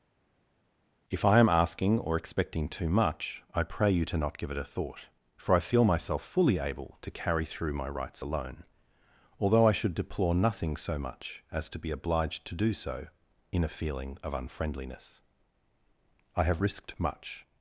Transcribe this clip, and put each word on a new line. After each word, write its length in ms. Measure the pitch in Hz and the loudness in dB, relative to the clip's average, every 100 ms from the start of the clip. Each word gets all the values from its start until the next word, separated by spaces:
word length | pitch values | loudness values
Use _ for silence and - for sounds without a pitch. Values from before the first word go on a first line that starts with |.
| _ _ _ _ _ _ _ _ _ _ _ | _ _ _ _ _ _ _ _ _ _ _
If 140 | - | 2
I 160 | 107 110 | 6 8
am 80 | 113 | 8
asking 520 | 85 85 - 95 113 | 6 4 2 2 2
or 180 | - 82 | 0 0
expecting 500 | - - 87 85 76 | 0 -2 -2 -2 -4
too 220 | - 82 | -2 0
much, 520 | 98 92 - - - _ | 2 0 -2 -12 -12 _
I 80 | - | -4
pray 260 | 82 - 104 | -4 0 2
you 140 | 90 | 2
to 120 | 80 82 | 0 -2
not 200 | 73 - | -4 -6
give 140 | 76 | -6
it 60 | 71 | -6
a 80 | |
thought, 420 | 69 - 73 - - _ _ _ | -6 -6 -6 -8 -20 _ _ _
for 180 | - | 2
I 60 | 90 | 2
feel 240 | - 120 | 4 4
myself 360 | 110 82 - 76 | 6 4 0 -2
fully 380 | - - 165 87 | -2 2 2 2
able 380 | 71 67 69 - | -2 -6 -10 -12
to 100 | - | -12
carry 340 | - - 82 | -6 -2 0
through 280 | 80 - 80 | -2 -4 -4
my 140 | 71 69 | -4 -6
rights 360 | 69 65 - | -6 -8 -8
alone, 420 | 71 76 65 64 - _ _ _ _ _ _ _ | -6 -4 -6 -12 -20 _ _ _ _ _ _ _
although 280 | 98 110 113 | 4 6 6
I 60 | |
should 200 | 101 104 | 4 -2
deplore 420 | 85 92 - 87 | -2 -4 0 2
nothing 420 | 87 110 104 80 73 | 4 2 0 -4 -2
so 200 | - 76 | -4 -4
much 460 | 65 - - - _ | -6 -10 -14 -16 _
as 180 | 80 76 | -6 -4
to 100 | 80 | -6
be 120 | 78 | -6
obliged 560 | 73 82 82 78 - - | -4 0 0 0 -4 -8
to 80 | |
do 180 | 85 110 | -2 0
so 360 | 101 - 65 71 _ _ _ _ | 0 -6 -8 -10 _ _ _ _
in 100 | 90 | 0
a 60 | 80 | 0
feeling 480 | - 80 67 67 69 | -2 -6 -4 -8 -8
of 100 | 80 | -6
unfriendliness. 880 | 67 65 - 78 67 65 64 - - _ _ _ _ _ _ _ _ _ _ _ | -6 -6 -4 -4 -4 -8 -12 -16 -20 _ _ _ _ _ _ _ _ _ _ _
I 100 | - | 0
have 180 | 85 85 | 0 2
risked 340 | 98 - - - | 0 -2 -12 -4
much 460 | 73 - - - _ _ | -4 -4 -16 -16 _ _